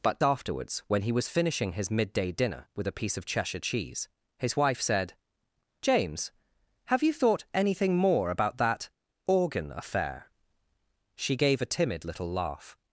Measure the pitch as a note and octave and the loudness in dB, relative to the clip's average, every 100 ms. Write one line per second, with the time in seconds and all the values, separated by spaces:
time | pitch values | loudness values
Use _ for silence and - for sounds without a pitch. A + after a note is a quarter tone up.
0 | A2+ - C#3 C#3 - C#2 B1+ - _ G2+ | 0 2 2 2 -2 -6 -6 -10 _ 0
1 | G#2 A#2 - E3+ E3+ - G2 F2 F2+ A2 | 2 0 0 0 0 0 -4 -2 -2 0
2 | G#2 - F#2 E2+ B2 B1+ - - F#2+ - | 0 0 -2 0 -2 -2 -10 -6 -6 -4
3 | G#2+ - - A2+ F#2 F2+ - A#2+ D2 - | -4 -4 -4 -4 -4 -6 -4 -4 -4 -10
4 | - _ _ _ B2 - C#3+ B2 - G2+ | -12 _ _ _ -2 2 2 2 0 0
5 | F#2 - _ _ _ _ _ _ - A#3+ | -2 -8 _ _ _ _ _ _ 2 2
6 | F2+ D#2 - _ _ _ _ _ - B3+ | 2 -6 -10 _ _ _ _ _ -2 2
7 | D#4 D4+ A#3+ G3+ - - G3+ F#3+ F#3+ F3+ | 2 4 2 2 0 0 0 2 2 4
8 | F#3+ C3+ F2+ F2+ G#2+ - A#2 A2+ - _ | 4 4 2 0 0 2 0 0 -6 _
9 | _ _ - F#3+ F3 - D2 C#2 - G2 | _ _ 2 2 2 -2 -4 -10 -4 -2
10 | D2 C2 - _ _ _ _ _ _ _ | -2 -6 -16 _ _ _ _ _ _ _
11 | _ - - C3 C#3+ C3+ C3 - D#3 E2+ | _ -10 -4 2 2 2 -2 0 0 -2
12 | E2 - F2 F2+ E2+ C#2+ - - _ | -6 -6 -4 -2 -4 -6 -16 -20 _